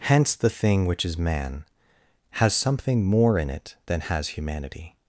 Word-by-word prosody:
Hence 140 +1 +5
the 115 - +1
thing 100 -4 +1
which 90 +1 -1
is 85 -2 -5
man 75 -4 -4 0.7
has 110 -2 +3
something 130 -1 +1
more 110 +2 +4
in 75 -4 -3
it 65 - -12
than 85 -2 -2
has 80 -2 -4
humanity. 75 +1 -9
90 Hz, 165 wpm, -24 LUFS, 75-110 Hz, 0.7 s, Hence